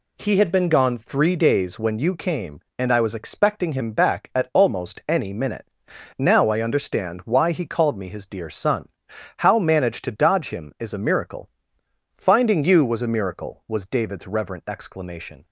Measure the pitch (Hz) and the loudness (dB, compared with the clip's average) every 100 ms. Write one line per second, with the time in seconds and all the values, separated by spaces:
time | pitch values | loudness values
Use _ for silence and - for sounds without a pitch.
0 | _ _ 208 196 185 185 180 151 131 120 | _ _ 0 2 4 2 2 4 2 -2
1 | - 135 160 175 156 107 92 - 110 110 | -4 0 0 4 4 4 0 -2 -2 0
2 | 156 175 185 147 85 73 _ - 127 120 | -2 -2 -4 -4 -6 -12 _ -6 2 2
3 | 113 110 - - 208 - 170 131 113 110 | 2 -2 -10 2 0 2 -4 -2 -4 2
4 | 175 92 - 131 - 175 196 98 90 - | 2 0 -4 -4 0 2 2 2 -6 -10
5 | - 165 98 101 131 92 - _ _ - | -4 -2 -2 -4 -4 -6 -12 _ _ -20
6 | - - 143 214 113 110 113 139 - 113 | -18 0 4 4 4 0 0 -2 -2 -4
7 | 90 87 110 123 165 160 175 - 156 110 | -4 -8 0 2 2 -2 -4 0 0 0
8 | 92 104 - 95 82 - 156 110 - _ | -8 -10 -10 -8 -8 -4 -2 -2 -6 _
9 | _ - - - 180 220 160 156 123 - | _ -20 -20 0 2 4 2 2 0 -2
10 | - 107 151 185 - 92 73 _ 110 98 | -8 0 2 2 -2 -10 -10 _ -8 -4
11 | 117 175 87 - - _ _ _ _ _ | -2 -2 -4 -12 -14 _ _ _ _ _
12 | _ _ - 226 240 180 147 180 127 113 | _ _ 4 4 4 2 4 4 4 0
13 | 117 113 95 - - - - 110 98 127 | -2 -2 -2 -4 -12 -12 -6 -6 -2 -2
14 | 107 95 - 110 98 90 - 98 - 98 | -2 -6 -4 -4 -4 -8 -10 -10 -12 -10
15 | 90 87 - 71 69 | -10 -10 -14 -18 _